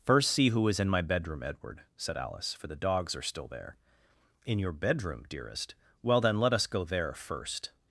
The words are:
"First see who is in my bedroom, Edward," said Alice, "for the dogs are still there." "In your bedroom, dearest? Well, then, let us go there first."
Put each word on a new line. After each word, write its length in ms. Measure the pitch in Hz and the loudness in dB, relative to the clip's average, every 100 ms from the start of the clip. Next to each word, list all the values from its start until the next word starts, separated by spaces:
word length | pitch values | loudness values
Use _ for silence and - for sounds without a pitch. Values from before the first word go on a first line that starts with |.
"First 280 | - 135 135 | 4 4 4
see 180 | - 131 | 4 4
who 180 | 113 110 | 6 4
is 120 | 101 | 4
in 100 | 98 | 2
my 120 | 92 | 2
bedroom, 420 | 82 90 82 76 | 2 0 0 -6
Edward," 380 | 64 - - - - | -8 -8 -12 -14 -20
said 220 | _ - 67 | _ -6 -6
Alice, 360 | 62 50 - | -6 -6 -8
"for 140 | - 73 | -8 -10
the 80 | |
dogs 400 | 73 95 92 85 | -2 2 2 0
are 60 | - | -6
still 260 | - 80 64 | -6 -8 -10
there." 300 | 62 - - _ _ _ _ _ _ | -10 -12 -16 _ _ _ _ _ _
"In 140 | - 107 | -2 0
your 120 | 92 | 0
bedroom, 540 | 78 95 160 92 60 - | -2 -2 0 -2 -8 -10
dearest? 460 | 73 55 53 - - _ _ | -10 -8 -10 -12 -14 _ _
Well, 200 | 117 120 | 2 4
then, 180 | 113 104 | 6 4
let 140 | 123 | 4
us 140 | 117 - | 2 0
go 160 | 98 | -2
there 300 | 85 90 78 | 0 -2 -2
first." 580 | - - 71 - - - _ _ | -6 -8 -8 -6 -10 -10 _ _